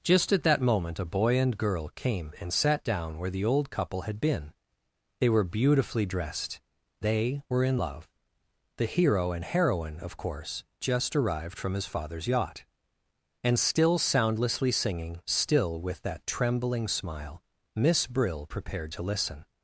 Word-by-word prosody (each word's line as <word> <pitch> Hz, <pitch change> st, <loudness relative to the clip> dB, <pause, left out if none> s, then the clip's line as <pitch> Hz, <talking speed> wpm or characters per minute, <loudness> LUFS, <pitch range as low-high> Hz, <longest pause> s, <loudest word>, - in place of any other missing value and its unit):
Just 185 Hz, +2 st, +5 dB
at 190 Hz, -, +4 dB
that 155 Hz, -4 st, +5 dB
moment 100 Hz, -10 st, +1 dB
a 95 Hz, -, -2 dB
boy 110 Hz, +8 st, +2 dB
and 130 Hz, -2 st, +2 dB
girl 95 Hz, -8 st, -2 dB
came 90 Hz, -12 st, -4 dB
and 90 Hz, -, -7 dB
sat 150 Hz, +9 st, +3 dB
down 85 Hz, -, -3 dB
where 90 Hz, +1 st, -3 dB
the 95 Hz, +2 st, -3 dB
old 140 Hz, +4 st, +2 dB
couple 95 Hz, -7 st, -4 dB
had 105 Hz, +3 st, -6 dB
been. 80 Hz, -, -1 dB, 0.7 s
They 125 Hz, -, +4 dB
were 110 Hz, -2 st, +5 dB
beautifully 115 Hz, +2 st, +2 dB
dressed; 90 Hz, -4 st, -4 dB, 0.4 s
they 110 Hz, +6 st, 0 dB
were 125 Hz, 0 st, +2 dB
in 130 Hz, 0 st, +2 dB
love. 80 Hz, -, -4 dB, 0.7 s
The 120 Hz, -, +1 dB
hero 105 Hz, -, +2 dB
and 85 Hz, -1 st, -5 dB
heroine, 85 Hz, -, 0 dB
of -, -, -10 dB
course, -, -, -6 dB, 0.2 s
just 125 Hz, +3 st, 0 dB
arrived 85 Hz, -, -1 dB
from 95 Hz, -, -3 dB
his 100 Hz, 0 st, -2 dB
father's 80 Hz, +5 st, -6 dB
yacht. 125 Hz, 0 st, -1 dB, 0.8 s
And 120 Hz, -1 st, +3 dB
still 165 Hz, +2 st, +4 dB
soundlessly 120 Hz, -1 st, +2 dB
singing, 85 Hz, -6 st, -1 dB
still 95 Hz, -, +2 dB
with 90 Hz, 0 st, -6 dB
that -, -, -6 dB
trembling 125 Hz, -1 st, 0 dB
smile, 80 Hz, -5 st, -4 dB, 0.3 s
Miss 155 Hz, +10 st, +4 dB
Brill 100 Hz, -, -1 dB
prepared 80 Hz, +1 st, -7 dB
to 85 Hz, -, -7 dB
listen. 85 Hz, -6 st, -2 dB
110 Hz, 160 wpm, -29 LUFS, 85-130 Hz, 0.8 s, Just